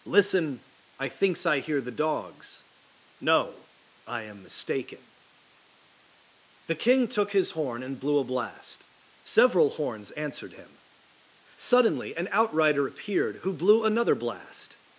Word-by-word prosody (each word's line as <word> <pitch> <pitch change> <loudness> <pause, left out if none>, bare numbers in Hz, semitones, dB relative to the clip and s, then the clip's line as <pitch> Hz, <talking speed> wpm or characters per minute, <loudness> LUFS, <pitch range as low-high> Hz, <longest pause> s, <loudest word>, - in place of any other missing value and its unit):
Listen, 180 -9 +3 0.4
I 135 - -2
thinks 185 +3 +1
I 150 -5 +3
hear 145 +1 -2
the 125 -2 -6
dogs. 155 +5 -4 0.5
No, - - 0 0.4
I 120 -2 -5
am 105 -2 -13
mistaken." - - -1 1.5
The 165 - -1
King 250 +8 +3
took 205 -1 -1
his 195 -2 +2
horn 130 -6 -4
and 130 0 -7
blew 145 +2 +1
a 140 - +2
blast; 125 -1 -5 0.4
several - - +5
horns 105 -2 -5
answered 150 -1 -5
him. - - -19 0.8
Suddenly 245 -2 +3
an 170 +3 -3
outrider 155 -10 +3
appeared 205 +7 -2
who 190 - -3
blew 205 +7 +4
another 220 +2 +3
blast. - - -6
155 Hz, 130 wpm, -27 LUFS, 135-200 Hz, 1.5 s, several